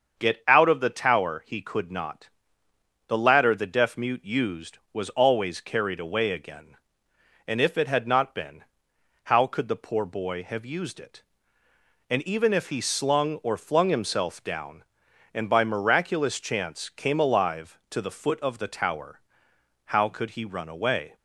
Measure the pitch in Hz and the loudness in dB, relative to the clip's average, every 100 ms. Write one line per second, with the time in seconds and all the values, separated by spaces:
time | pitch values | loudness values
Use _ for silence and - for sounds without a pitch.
0 | _ _ 113 113 - 143 165 147 123 - | _ _ 0 0 6 6 8 4 0 0
1 | 131 117 90 78 _ 110 - 110 87 92 | 2 4 2 -4 _ -12 -4 -6 -4 -8
2 | 78 - - _ _ _ _ _ _ _ | -8 -12 -20 _ _ _ _ _ _ _
3 | _ 113 120 139 120 101 101 123 120 - | _ 2 6 8 6 2 0 2 2 0
4 | 123 127 95 123 113 85 80 - _ 107 | -6 -6 -4 -2 -2 -4 -12 -20 _ -8
5 | 98 127 131 120 95 82 - 117 104 90 | -6 4 4 4 0 -6 -6 -4 -2 -6
6 | 82 107 113 87 76 76 78 _ _ _ | -4 -2 -2 -4 -10 -20 -20 _ _ _
7 | _ _ _ _ - 113 160 160 143 131 | _ _ _ _ -6 0 0 0 0 -2
8 | 117 127 135 - 73 76 _ _ _ _ | 2 0 0 -6 -12 -16 _ _ _ _
9 | _ _ - 120 131 - 117 113 - 110 | _ _ 2 2 2 -2 -4 -6 -4 -4
10 | 98 101 92 90 90 113 120 165 156 - | -4 -6 -6 -6 -8 -10 -8 -8 -8 -10
11 | - - _ _ _ _ _ _ _ _ | -20 -20 _ _ _ _ _ _ _ _
12 | _ 127 180 214 226 190 - 135 - - | _ -4 -2 0 2 0 -2 -6 -4 -4
13 | 139 147 151 156 117 104 - 151 185 139 | 0 2 0 -4 -4 -6 0 0 2 0
14 | 101 107 87 - - 82 73 80 _ _ | -2 -2 -4 -6 -10 -10 -10 -18 _ _
15 | _ _ _ 113 107 113 110 104 104 143 | _ _ _ -8 0 2 2 0 2 2
16 | 180 170 143 - - 110 87 - - - | 0 -2 -2 -4 -6 -4 -4 -10 -16 -6
17 | 131 151 147 110 90 80 82 _ _ 123 | -4 0 2 4 2 -4 -14 _ _ -6
18 | 98 - 147 151 139 117 104 - 95 78 | -6 -6 -4 -2 -4 -6 -10 -4 -4 -4
19 | 71 - _ _ _ _ _ _ - 107 | -10 -20 _ _ _ _ _ _ -2 0
20 | 107 - 113 - 110 92 80 82 117 110 | 0 -2 -8 -8 -10 -10 -10 -4 -2 -2
21 | 76 _ | -6 _